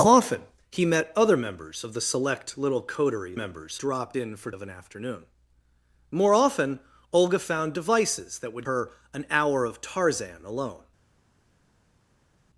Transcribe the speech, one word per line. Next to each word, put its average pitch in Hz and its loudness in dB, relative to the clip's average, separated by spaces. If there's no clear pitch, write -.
Often 226 6
he 180 -2
met 160 2
other 214 6
members 90 -8
of 113 -12
the 120 -4
select - -4
little 135 -2
coterie 110 -4
members 87 -10
dropped 131 -6
in 113 -6
for 110 -12
of 98 -14
an 98 -12
afternoon. 95 -12
More 202 4
often 160 2
Olga 180 4
found 160 -2
devices 196 0
that 117 -10
would 117 -8
her 123 -2
an 117 -8
hour 147 2
of 113 -6
Tarzan 113 -2
alone. 110 -8